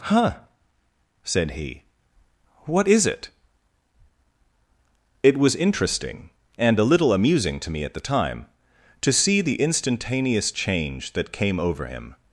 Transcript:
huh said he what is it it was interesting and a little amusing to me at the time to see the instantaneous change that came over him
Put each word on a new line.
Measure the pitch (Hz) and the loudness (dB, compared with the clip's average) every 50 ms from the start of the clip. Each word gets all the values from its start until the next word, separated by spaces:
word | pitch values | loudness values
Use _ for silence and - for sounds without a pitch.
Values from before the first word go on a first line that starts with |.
| - | 0
huh | - 202 233 233 117 - - - _ _ _ _ _ _ _ _ _ _ _ _ _ _ _ _ | 2 2 2 2 0 -2 -6 -18 _ _ _ _ _ _ _ _ _ _ _ _ _ _ _ _
said | - - 92 82 76 | -2 -2 0 0 -2
he | 67 80 76 65 60 - _ _ _ _ _ _ _ _ _ _ _ _ _ _ _ _ - | -4 -8 -8 -10 -10 -14 _ _ _ _ _ _ _ _ _ _ _ _ _ _ _ _ -8
what | 151 160 190 202 | -2 0 0 4
is | 190 208 226 185 | 6 4 4 4
it | 87 - - - - _ _ _ _ _ _ _ _ _ _ _ _ _ _ - _ _ _ _ _ _ _ _ _ _ _ _ _ _ _ _ _ _ _ _ _ _ _ | 0 -2 -4 -12 -20 _ _ _ _ _ _ _ _ _ _ _ _ _ _ -20 _ _ _ _ _ _ _ _ _ _ _ _ _ _ _ _ _ _ _ _ _ _ _
it | - 135 135 | 4 4 6
was | 139 139 135 - | 6 2 2 2
interesting | - 170 196 202 - 95 85 - - 67 64 53 - - - _ _ _ _ _ | 2 0 0 2 0 -2 -2 -2 -6 -8 -10 -12 -14 -18 -20 _ _ _ _ _
and | - 117 117 113 104 | 0 2 4 4 4
a | 107 | 4
little | 123 165 170 170 127 | 4 4 4 4 4
amusing | 101 92 101 139 175 147 98 80 69 71 | 4 4 4 2 2 2 0 -2 -4 -6
to | - 80 | -8 -8
me | 78 76 | -6 -6
at | 73 69 | -6 -6
the | - - | -8 -10
time | - - 139 127 87 67 60 57 - _ _ _ _ _ _ _ _ _ _ _ | -6 -4 -2 -2 -2 -4 -6 -10 -14 _ _ _ _ _ _ _ _ _ _ _
to | - 143 | -2 0
see | 135 - - 196 202 202 | 0 2 2 2 0 0
the | 185 151 120 - | 0 -2 -2 0
instantaneous | 127 160 160 - - 139 120 113 - - 127 131 131 131 120 104 - - | -2 -2 -2 -2 -2 -2 -4 -4 -4 -6 -4 -2 0 0 0 0 -2 -4
change | - - - 104 95 87 78 71 67 65 - - | -6 -6 -4 -2 -2 -2 -2 -4 -6 -10 -12 -6
that | _ 90 85 - | _ -6 -6 -6
came | - - 107 101 95 85 | -4 -4 -2 -2 0 0
over | 82 87 82 73 69 | -2 -2 -2 -4 -8
him | 62 64 60 57 58 65 _ _ _ | -10 -10 -14 -14 -16 -20 _ _ _